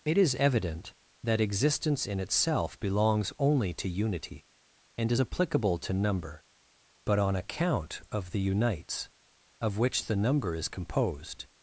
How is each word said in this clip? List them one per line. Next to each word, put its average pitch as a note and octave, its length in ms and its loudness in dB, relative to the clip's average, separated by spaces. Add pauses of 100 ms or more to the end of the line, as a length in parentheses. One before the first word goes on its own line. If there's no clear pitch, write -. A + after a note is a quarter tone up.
It D#3+ 140 2
is E3+ 180 4
evident, G2 600 0 (280)
that A2+ 160 2
existence A#2 680 0
in G2 120 -2
itself F#2+ 600 0
belongs G#2+ 580 2
only C#3 380 2
to - 120 -6
unity, F#2 580 -4 (520)
and A2+ 140 0
is A#2+ 100 2
applicable A#2 600 0
to - 140 -4
number, F#2 520 0 (600)
but G#2 140 4
on G2 160 2
account G2 760 -2
of G2 220 -6
the G#2 80 -2
unites, G2 720 0 (520)
of A2 160 -2
which A#2+ 280 0
the G#2+ 100 0
number G#2 400 2
is E2 140 -4
composed. F2 760 -4 (160)